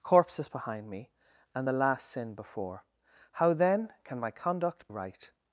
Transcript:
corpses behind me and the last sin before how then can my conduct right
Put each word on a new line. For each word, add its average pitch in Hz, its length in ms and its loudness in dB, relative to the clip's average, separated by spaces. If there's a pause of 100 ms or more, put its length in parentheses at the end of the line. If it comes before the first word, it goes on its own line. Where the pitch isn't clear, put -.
corpses 175 440 4
behind 110 420 -8
me 101 220 -12 (420)
and 131 160 -2
the 131 60 2
last 131 340 2
sin 113 260 -8
before 98 520 -10 (480)
how 170 180 4
then 190 400 2 (100)
can 127 160 -10
my 117 140 -4
conduct 175 560 -4
right 95 460 -10 (200)